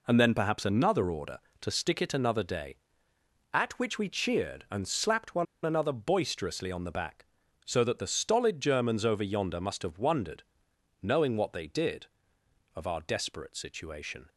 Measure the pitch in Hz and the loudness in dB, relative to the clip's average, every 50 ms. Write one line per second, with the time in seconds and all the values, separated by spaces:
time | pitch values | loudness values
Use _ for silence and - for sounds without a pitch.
0 | _ - 120 117 120 117 110 120 101 101 107 - - 104 101 113 151 208 220 147 | _ 6 6 8 8 6 6 4 2 2 0 0 0 2 4 4 4 4 4 2
1 | 98 90 85 76 71 62 64 - _ _ _ _ - - - - - - 165 - | 0 0 -2 -4 -6 -8 -10 -12 _ _ _ _ -6 -4 -4 -2 0 0 0 0
2 | 180 - - 139 123 117 110 113 98 - 92 82 73 69 65 _ _ _ _ _ | -2 -2 0 0 2 2 2 0 -2 -2 -4 -6 -6 -8 -12 _ _ _ _ _
3 | _ _ _ _ _ _ _ _ _ _ - 151 226 - - - 240 233 - - | _ _ _ _ _ _ _ _ _ _ 0 0 0 0 -2 -4 -4 -4 -2 -4
4 | 214 180 - - - 240 247 170 95 69 65 - - _ 101 101 95 - - - | -4 -4 -2 -2 0 2 2 2 0 -2 -8 -14 -10 _ -4 -4 -4 -2 -2 0
5 | - 208 220 220 - - - 170 170 _ _ _ - 160 160 160 151 151 135 117 | 2 2 0 0 -2 -4 -2 -2 -4 _ _ _ -2 0 0 2 0 0 -2 -2
6 | 101 - 185 196 143 - - - 101 85 - - 95 92 92 87 87 87 80 92 | 0 2 2 2 2 -2 -4 -4 -4 -4 -4 -4 -6 -6 -4 -4 -6 -4 -4 -4
7 | 85 80 - _ - _ _ _ _ _ _ _ _ - - 127 120 117 113 - | -6 -6 -10 _ -20 _ _ _ _ _ _ _ _ 0 2 4 4 4 2 -2
8 | 98 - - - - - 220 240 247 226 202 139 127 147 135 127 117 120 113 107 | -4 -4 -2 -4 0 2 2 4 4 2 0 2 0 2 2 4 4 2 2 2
9 | 101 117 110 98 107 95 104 104 98 90 80 85 90 98 - - - 92 82 92 | 2 2 2 2 0 0 0 0 0 0 -2 -2 -4 -4 -4 -4 -6 -6 -4 0
10 | 113 151 165 143 95 78 71 - _ _ _ _ _ _ _ _ _ _ _ _ | 0 2 2 2 0 -4 -8 -14 _ _ _ _ _ _ _ _ _ _ _ _
11 | - 95 131 165 156 131 113 107 104 - - 90 82 78 _ 151 165 143 78 - | -2 2 2 4 4 2 2 0 0 -2 -2 -8 -8 -4 _ 0 0 0 -2 -6
12 | - _ _ _ _ _ _ _ _ _ _ _ _ _ _ - 87 90 85 80 | -14 _ _ _ _ _ _ _ _ _ _ _ _ _ _ -8 -4 -4 -4 -4
13 | 80 - 110 101 - - - - 71 - - - - 76 - - 87 80 76 76 | -2 -4 -4 -2 -2 -6 -8 -10 -12 -10 -12 -12 -12 -10 -12 -10 -10 -10 -10 -8
14 | 73 - - 58 - - _ | -10 -10 -10 -12 -14 -18 _